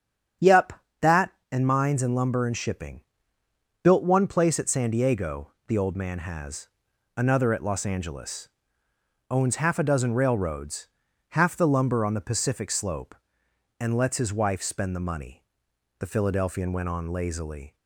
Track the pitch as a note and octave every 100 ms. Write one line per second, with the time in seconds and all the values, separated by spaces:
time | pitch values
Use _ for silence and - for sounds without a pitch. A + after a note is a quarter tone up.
0 | _ _ _ _ F3+ F#3 - - _ _
1 | D#3 F3 F#3+ _ _ B2+ C3 C3+ C#3 C#3
2 | B2 B2 B2+ B2 A#2+ A#2 - F#2 D2 C2
3 | _ _ _ _ _ _ _ _ F3 F#3
4 | F3 F#3 G3 - E3+ D3+ - C#3 A#2+ A2
5 | C3 A2 E2+ C#2+ D2 _ - G#2+ F#2+ F#2
6 | F#2 F2+ E2+ D#2+ C#2+ C#2+ - _ _ _
7 | _ - B2+ C3 B2 A2 F#2+ G2 G#2 F#2
8 | E2+ C2+ A#1 - - _ _ _ _ _
9 | _ _ _ C3 C3 - D#3+ E3+ D3 C#3
10 | B2 A#2 C3+ A2+ F2 D2 D2 - - _
11 | _ _ _ D3+ E3+ - E3 C3+ C3 A#2+
12 | G#2 G#2+ - A2+ - B2 G2+ - G2+ D2+
13 | B1+ - _ _ _ _ _ _ A#2 A#2
14 | C3 - A2+ G#2 G#2 G2 - - F#2+ F2+
15 | F2 D#2+ B1+ - _ _ _ _ _ _
16 | G2 A2 G2+ F#2+ F#2+ - F2+ F2+ F2 E2+
17 | E2 F2+ F2 D#2+ D#2 D2 C#2 _